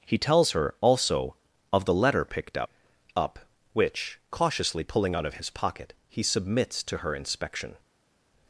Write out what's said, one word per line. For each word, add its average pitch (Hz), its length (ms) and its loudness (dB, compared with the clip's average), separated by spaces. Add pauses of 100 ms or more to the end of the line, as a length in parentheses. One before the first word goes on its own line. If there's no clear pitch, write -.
He 117 120 0
tells 156 340 4
her, 76 300 0
also, 80 540 2 (360)
of 98 140 2
the 92 80 4
letter 101 320 2
picked - 320 -8
up 60 140 -4 (460)
up; 78 200 -2 (360)
which, - 440 0 (140)
cautiously - 540 -2
pulling 95 320 0
out 85 100 -2
of 73 120 -6
his - 120 -10
pocket, - 460 -6 (160)
he 117 120 -6
submits 104 640 -2
to - 140 -6
her 78 160 -4
inspection. - 640 -8 (760)